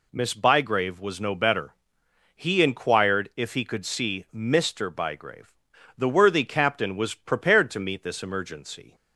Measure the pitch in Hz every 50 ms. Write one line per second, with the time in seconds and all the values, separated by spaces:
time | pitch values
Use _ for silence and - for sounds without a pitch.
0 | _ _ - 120 123 117 - 107 101 123 139 151 139 110 107 98 92 92 87 90
1 | 95 101 92 85 107 104 98 87 110 113 107 95 71 69 _ _ _ _ _ _
2 | _ _ _ _ _ _ _ _ - 165 190 190 165 143 120 - - 123 113 107
3 | 104 101 101 101 98 - _ - 120 110 - 135 117 - 120 104 90 - - -
4 | 127 107 95 92 - _ - 113 110 117 139 170 160 - - - 107 92 76 85
5 | 85 78 76 73 - 67 - - - _ _ _ _ _ _ _ - - _ -
6 | 131 127 127 180 208 202 165 160 123 - - 151 147 143 - - 117 95 95 98
7 | 110 104 - _ _ - - 117 - 170 208 220 165 123 - 104 95 95 95 95
8 | _ 90 85 - - 95 95 95 90 - 82 76 76 - - - - - _ _
9 | _ _ _